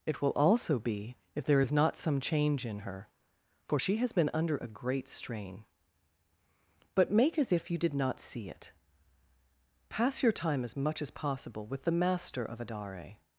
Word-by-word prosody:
It 155 Hz, -, -3 dB
will 140 Hz, -, +3 dB
also 155 Hz, -, +4 dB
be 110 Hz, +1 st, -4 dB, 0.2 s
if 150 Hz, -3 st, -4 dB
there 140 Hz, -2 st, +6 dB
is 135 Hz, +1 st, +2 dB
not 150 Hz, +2 st, +4 dB
some 145 Hz, -4 st, 0 dB
change 150 Hz, -2 st, +1 dB
in 105 Hz, -3 st, -6 dB
her, 100 Hz, +1 st, -9 dB, 0.6 s
for 150 Hz, -, +2 dB
she 190 Hz, +10 st, +2 dB
has 245 Hz, 0 st, 0 dB
been 165 Hz, -5 st, +3 dB
under 160 Hz, -2 st, 0 dB
a 125 Hz, -, -5 dB
great 125 Hz, +4 st, -4 dB
strain. 105 Hz, -6 st, -7 dB, 1.3 s
But 185 Hz, -1 st, +4 dB
make 260 Hz, +10 st, +4 dB
as 275 Hz, -, +2 dB
if 175 Hz, -1 st, +1 dB
you 170 Hz, -, +1 dB
did 170 Hz, -2 st, 0 dB
not 135 Hz, -2 st, 0 dB
see 110 Hz, -5 st, -5 dB
it. -, -, -14 dB, 1.2 s
Pass 250 Hz, +4 st, +1 dB
your 235 Hz, -, +6 dB
time 155 Hz, -, -1 dB
as 120 Hz, -, -7 dB
much 150 Hz, +3 st, -1 dB
as 150 Hz, -, -4 dB
possible 135 Hz, -7 st, -5 dB
with 135 Hz, +4 st, -7 dB
the 170 Hz, -, +2 dB
master 175 Hz, -7 st, 0 dB
of 115 Hz, +1 st, -9 dB
Adare. 105 Hz, -4 st, -8 dB
140 Hz, 185 wpm, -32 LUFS, 115-170 Hz, 1.3 s, there